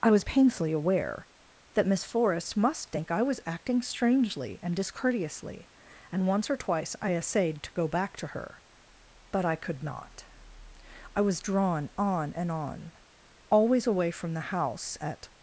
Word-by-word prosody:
I 225 - +8
was 205 -2 +7
painfully 235 -11 +4
aware 175 +4 0 0.5
that 210 -3 +3
Miss 195 -2 +2
Forrest 200 -8 +1
must 245 +9 +1
think 155 +1 -5
I 170 - +2
was 255 0 +1
acting 175 +10 -1
strangely 245 -2 +1
and 175 0 -2
discourteously, 195 - -3 0.4
and 185 +1 0
once 200 +5 +1
or 280 - +2
twice 175 -11 -2
I 190 -4 +1
essayed 165 -3 0
to - - -8
go 170 -3 0
back 180 +5 -1
to - - -6
her, - - -11 0.7
but 195 -3 0
I 165 -1 +2
could 160 -2 -7
not 150 - -10 0.9
I 205 - +3
was 195 -5 +2
drawn 190 -7 +1
on 185 -7 0
and 175 0 -2
on, 160 +1 -6 0.6
always 225 +4 +6
away 180 -6 +2
from 170 -1 -6
the 160 - -5
house. - - -2
At - - -7
190 Hz, 165 wpm, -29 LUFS, 165-215 Hz, 0.9 s, I